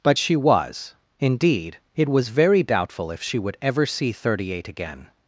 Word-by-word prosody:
But 145 Hz, 0 st, +4 dB
she 170 Hz, -, +2 dB
was! 150 Hz, 0 st, +1 dB, 0.2 s
Indeed, 130 Hz, -, +1 dB, 0.2 s
it 155 Hz, -1 st, +1 dB
was 135 Hz, -4 st, +1 dB
very 175 Hz, -, +4 dB
doubtful 90 Hz, -, -3 dB
if 85 Hz, -, -11 dB
she 125 Hz, -, -3 dB
would 100 Hz, -3 st, -5 dB
ever 135 Hz, +2 st, +1 dB
see 135 Hz, -3 st, -2 dB
thirty 100 Hz, -3 st, -3 dB
eight 90 Hz, 0 st, -9 dB
again. 75 Hz, -7 st, -11 dB
125 Hz, 180 wpm, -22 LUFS, 95-150 Hz, 0.2 s, But